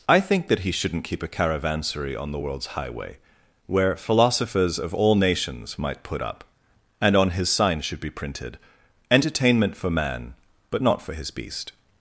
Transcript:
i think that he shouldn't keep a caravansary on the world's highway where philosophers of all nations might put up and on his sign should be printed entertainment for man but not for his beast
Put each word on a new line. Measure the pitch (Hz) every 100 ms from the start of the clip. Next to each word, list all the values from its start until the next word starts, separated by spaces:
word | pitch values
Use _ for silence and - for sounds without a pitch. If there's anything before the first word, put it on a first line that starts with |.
| -
i | 175
think | 190 196 -
that | 107
he | 92
shouldn't | - 92 82
keep | - 85
a | 85
caravansary | - 82 76 78 78 76 76 69 60
on | 73
the | 73
world's | 71 67 -
highway | - 65 58 50 - _ _ _ _ -
where | 95 95
philosophers | 87 - 113 120 - 113 98 90 80
of | 82
all | 87 107
nations | 104 95 87 - 62 53 -
might | 71 65
put | - 76
up | 53 - - _ _ _ _ _
and | 104
on | 98 95
his | 87 90
sign | - 101 80
should | - 78
be | 78
printed | - 73 69 60 60 _ _ _ _ _
entertainment | 127 151 - 127 120 104
for | - 92
man | 82 71 64 60 - _ _ _
but | 113
not | 127 -
for | -
his | 76 -
beast | - 57 - - _ _ _